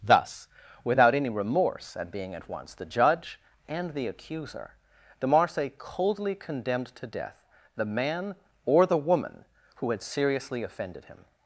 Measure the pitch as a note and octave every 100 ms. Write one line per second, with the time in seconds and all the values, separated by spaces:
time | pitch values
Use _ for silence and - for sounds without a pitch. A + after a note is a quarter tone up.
0 | G#2 G#2 - - - - - - A#2+ C3
1 | A#2+ C#3 C3+ G#2 G2+ D#3 D#3+ - - -
2 | F2 G2 F#2 E2+ - E2+ C2+ - F2 A#2
3 | C3 E3+ - - _ _ - D3 F3 D3
4 | A#2 - - D#3+ C#3 - G#1+ _ _ _
5 | _ _ C3 D3+ E3+ - C#3 - - -
6 | F#3+ G#3 G3+ G3 - C#3 A#2 B2 B2 -
7 | A#2+ G2+ B1+ - _ _ _ - G#2+ G#2+
8 | C#3 E3+ G3+ F#3 _ _ - D#3 F#3 E3+
9 | D3 E3+ A#1 G1+ - _ _ - B2 G#2+
10 | - - C#3+ C3+ - B2 G#2 - F#2+ D#2
11 | - - - _